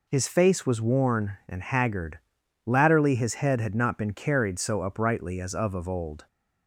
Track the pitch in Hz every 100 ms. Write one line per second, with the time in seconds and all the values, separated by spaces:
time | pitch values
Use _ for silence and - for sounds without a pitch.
0 | _ 139 - - 185 180 - 113 113 135
1 | 131 113 101 98 - 92 - 131 123 101
2 | 80 80 _ _ _ _ - 127 156 160
3 | 147 123 117 - 143 127 110 107 120 -
4 | 104 98 - 143 104 90 - 104 92 104
5 | 113 117 87 92 90 87 110 92 85 90
6 | 82 76 _ _ _ _